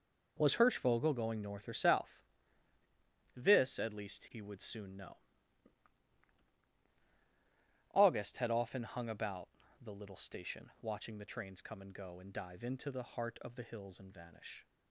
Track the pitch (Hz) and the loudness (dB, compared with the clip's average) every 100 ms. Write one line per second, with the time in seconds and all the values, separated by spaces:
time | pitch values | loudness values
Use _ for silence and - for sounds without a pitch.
0 | _ _ _ - 151 - 240 - 127 117 | _ _ _ 4 4 8 4 6 2 4
1 | 120 120 113 113 101 101 - 110 - - | 2 2 0 -2 -2 -6 -6 2 4 4
2 | - - _ _ _ _ _ _ _ _ | 0 -14 _ _ _ _ _ _ _ _
3 | _ _ _ 123 135 196 131 - 110 104 | _ _ _ 0 8 8 8 2 -2 -2
4 | 104 - - 113 101 98 - 113 98 95 | -6 -6 -8 -10 -8 -6 -6 -6 -8 -10
5 | 92 - _ _ _ _ _ _ _ _ | -12 -14 _ _ _ _ _ _ _ _
6 | _ _ _ _ _ _ _ _ _ _ | _ _ _ _ _ _ _ _ _ _
7 | _ _ _ _ _ _ _ _ _ - | _ _ _ _ _ _ _ _ _ 6
8 | 202 120 104 - 117 117 120 127 113 - | 8 6 -2 -2 2 2 2 -2 -4 -4
9 | 117 107 107 92 - _ - _ 110 101 | -4 -2 -2 -4 -10 _ -20 _ -12 -10
10 | 101 95 - 101 87 - - - 113 104 | -10 -10 -10 -8 -8 -10 -12 -8 -6 -4
11 | - 107 104 - 98 95 - 101 98 98 | -6 -8 -8 -8 -8 -10 -10 -10 -8 -8
12 | 92 90 95 101 90 90 120 127 147 131 | -8 -8 -8 -8 -8 -6 -4 -4 -4 -6
13 | 120 - 117 - - 120 117 107 98 90 | -6 -4 -4 -4 -10 -10 -8 -8 -10 -12
14 | 95 92 85 82 - - _ _ _ | -14 -14 -16 -16 -16 -16 _ _ _